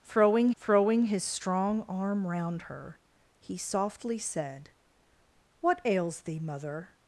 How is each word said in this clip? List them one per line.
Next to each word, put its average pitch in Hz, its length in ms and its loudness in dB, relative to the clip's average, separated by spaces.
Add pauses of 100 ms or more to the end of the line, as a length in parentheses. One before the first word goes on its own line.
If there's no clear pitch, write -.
Throwing 226 520 4
throwing 220 500 4
his 208 180 0
strong 196 640 -2
arm 196 380 -2
round 175 360 -2
her, 139 380 -14 (400)
he 185 180 -10
softly 208 600 -4
said, 143 520 -8 (920)
"What 349 240 2
ails 180 380 0
thee, 160 160 -8
mother?" 151 520 -8 (180)